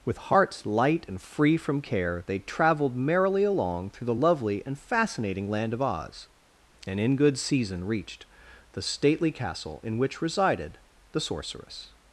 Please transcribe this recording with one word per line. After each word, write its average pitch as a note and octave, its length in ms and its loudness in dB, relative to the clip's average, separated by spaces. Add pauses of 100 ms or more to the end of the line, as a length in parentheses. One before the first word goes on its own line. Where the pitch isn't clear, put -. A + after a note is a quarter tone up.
With - 140 -2
hearts - 480 2
light A2 420 2
and F#2+ 140 -8
free D3+ 360 4
from D3 240 -2
care F2 440 -2
they G2 140 -2
traveled D3 580 2
merrily F#3 460 2
along G2 480 0
through - 160 -8
the A#2 80 2
lovely A#2+ 520 2
and C#3 140 -6
fascinating G#2 720 -2
Land A2 240 0
of A#2 80 -4
Oz, - 480 -4 (580)
and F#2+ 140 -2
in C3 160 2
good C#3 200 4
season G2 460 -2
reached G#2 420 -6 (480)
the F#2+ 100 -8
stately D#3 500 2
castle D#2+ 500 -8
in A2 140 -4
which C3 240 -2
resided D#3 580 0 (320)
the D#3 100 -2
Sorceress. - 760 -10 (180)